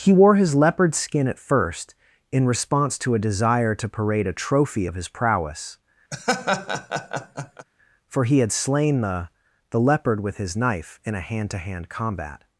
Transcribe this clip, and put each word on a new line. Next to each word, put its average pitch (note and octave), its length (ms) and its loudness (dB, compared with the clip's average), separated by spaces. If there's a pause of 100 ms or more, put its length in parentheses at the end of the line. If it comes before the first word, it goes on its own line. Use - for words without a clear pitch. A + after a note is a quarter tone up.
He G3 100 6
wore G3 220 8
his F#3+ 220 4
leopard D#3+ 400 4
skin C#3+ 320 -2
at A#2+ 100 -4
first F2+ 560 -2 (380)
in C3 160 2
response C3+ 500 0
to B2+ 160 -2
a A2+ 60 2
desire A2 560 0
to G#2+ 120 -8
parade G#2+ 380 -2
a F#2 80 -4
trophy C#3 540 0
of E2+ 100 -6
his F2 140 -8
prowess, F#2 680 -2 (2250)
for C3 160 0
he C3+ 140 4
had A2+ 120 2
slain C#3+ 520 0
the F2+ 260 -4 (400)
the A#2 100 -2
leopard B2 400 2
with G2+ 180 -6
his F#2 200 -6
knife A2 480 -4
in G#2+ 100 -6
a F#2 60 -6
hand G#2+ 300 -6
to G2+ 80 -6
hand F2 280 -10
combat. E2 560 -8 (160)